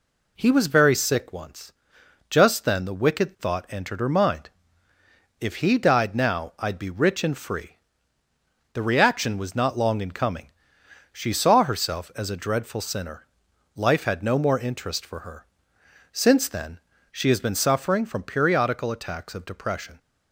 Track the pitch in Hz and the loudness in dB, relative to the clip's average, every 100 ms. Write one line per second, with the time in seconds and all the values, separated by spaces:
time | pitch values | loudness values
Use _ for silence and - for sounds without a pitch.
0 | _ _ _ - 226 269 175 156 147 131 | _ _ _ 0 4 4 4 6 6 4
1 | - 123 - 87 85 - - _ _ _ | 0 -2 -2 -14 -14 -18 -20 _ _ _
2 | _ _ _ 147 185 - - 95 92 95 | _ _ _ 6 6 4 -2 -2 -4 0
3 | 131 156 185 _ 95 90 - 101 92 95 | 0 0 -4 _ -4 -4 -6 -10 -8 -4
4 | 123 165 190 78 - _ _ _ _ _ | 0 2 0 -2 -12 _ _ _ _ _
5 | _ _ _ _ 117 - 175 240 160 123 | _ _ _ _ -8 -2 0 4 4 4
6 | 110 107 127 87 82 - 107 92 98 90 | 2 0 0 0 -6 -6 -6 -4 -8 0
7 | 170 190 160 139 - 87 78 _ _ _ | 0 0 -4 -4 -8 -10 -10 _ _ _
8 | _ _ _ _ _ _ _ - 110 123 | _ _ _ _ _ _ _ -4 0 4
9 | 226 - 120 101 95 113 131 120 113 110 | 4 2 -4 -4 -4 -2 -2 0 0 0
10 | 92 - 120 85 - _ _ _ _ - | -4 -2 -4 -4 -12 _ _ _ _ -20
11 | _ - 117 101 165 233 175 101 - 85 | _ -8 -4 0 4 4 4 -2 -4 -6
12 | - - 101 95 104 110 107 110 - 104 | -8 -8 -6 -4 -2 -4 -4 -10 -6 -6
13 | 85 76 _ _ _ _ _ - 107 151 | -8 -12 _ _ _ _ _ 0 2 2
14 | - 90 107 131 147 131 123 123 92 - | 0 -2 0 0 2 0 -2 -8 -8 -8
15 | - 82 - 78 _ _ _ _ _ _ | -8 -14 -12 -16 _ _ _ _ _ _
16 | _ - 233 269 - 95 78 87 _ _ | _ 2 4 4 2 -6 -10 -14 _ _
17 | _ - 135 117 113 95 139 135 - 196 | _ -2 2 2 0 0 2 2 2 -2
18 | 220 - - 139 156 170 120 120 117 113 | -2 -6 -4 0 2 2 0 -2 -4 -6
19 | - 82 - 95 90 95 113 92 - 80 | -8 -10 -10 -14 -12 -8 -6 -6 -8 -18
20 | _ _ _ | _ _ _